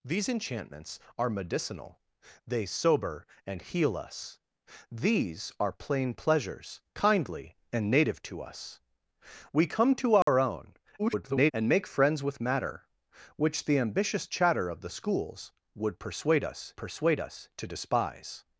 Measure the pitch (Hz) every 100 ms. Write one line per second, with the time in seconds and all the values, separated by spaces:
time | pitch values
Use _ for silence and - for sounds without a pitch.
0 | 127 190 196 233 - 117 64 73 82 -
1 | - - 120 101 87 - - 85 57 -
2 | _ _ - - - 120 98 - 165 147
3 | 95 76 - _ - 95 - 175 147 85
4 | - - - - _ _ _ - - 113
5 | 160 226 101 85 - - 101 - - 139
6 | 131 110 - 156 98 - - - _ -
7 | 208 208 107 78 69 _ _ 120 104 135
8 | 139 95 - 85 67 - - - _ _
9 | _ _ - - - 143 170 - 247 254
10 | 240 208 175 131 131 82 - - _ -
11 | 214 101 - 131 151 110 110 180 - -
12 | 139 156 139 - 120 131 87 - _ _
13 | _ - - - 156 - - 139 113 123
14 | 208 190 - - 175 127 90 85 87 -
15 | 208 170 82 95 - _ _ 107 107 92
16 | 101 - 143 160 85 - - - 101 -
17 | 160 139 67 - - - 87 82 - 120
18 | 92 80 - - _